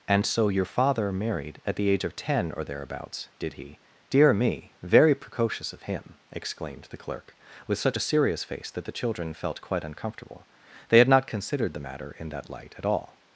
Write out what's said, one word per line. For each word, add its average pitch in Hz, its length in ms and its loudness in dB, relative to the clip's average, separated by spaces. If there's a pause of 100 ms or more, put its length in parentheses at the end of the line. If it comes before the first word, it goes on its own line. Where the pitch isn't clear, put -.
"And 101 180 4
so 107 240 2
your 95 160 2
father 123 480 0
married 92 540 -4
at 101 100 -2
the 101 140 2
age 98 140 2
of 85 120 -6
ten 113 360 -2
or 78 120 -6
thereabouts, 71 640 -10 (100)
did 80 160 -4
he? 71 260 -14 (280)
Dear 143 240 6
me; 98 500 0
very 127 320 6
precocious - 600 -4
of - 80 -20
him!" - 340 -8 (160)
exclaimed 73 560 -10
the - 100 -12
clerk, - 380 -10 (320)
with 101 100 0
such 131 200 0
a - 100 -2
serious 131 380 2
face - 260 -10
that 87 140 -8
the - 120 -10
children 87 380 -4
felt - 260 -6
quite 90 240 -4
uncomfortable. - 640 -10 (440)
They 117 100 10
had 123 80 8
not 131 180 6
considered 107 480 -4
the 78 60 -8
matter 69 400 -10
in 80 100 -8
that 73 220 -8
light 69 260 -14
at - 80 -10
all. - 360 -2 (140)